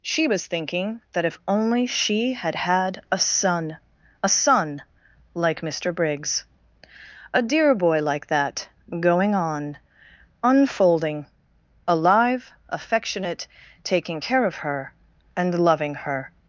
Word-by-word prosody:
She 315 0 +1
was 190 - -1
thinking 180 +7 -4
that 175 -1 0
if 165 - -2
only 225 +5 +1
she 235 +1 +1
had 165 -11 -4
had 185 +1 0
a 190 - +1
son, 170 -5 +2 0.5
a 195 - +3
son 195 - +4 0.5
like 170 -2 0
Mister 160 +2 -4
Briggs, 150 -4 -1 0.9
a 255 - +3
dear 290 +3 +4
boy 165 -5 +2
like 145 -1 -2
that, 145 -3 -1 0.3
going 175 +4 +3
on, 150 -5 -3 0.6
unfolding, 180 - +3 0.6
alive, 210 +10 +3 0.2
affectionate, 200 -6 -3 0.4
taking 170 -3 -2
care 255 - +1
of 180 - -2
her 140 -2 -6 0.4
and 180 0 0
loving 160 -4 +2
her. 135 -2 -6
175 Hz, 120 wpm, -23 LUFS, 155-215 Hz, 0.9 s, son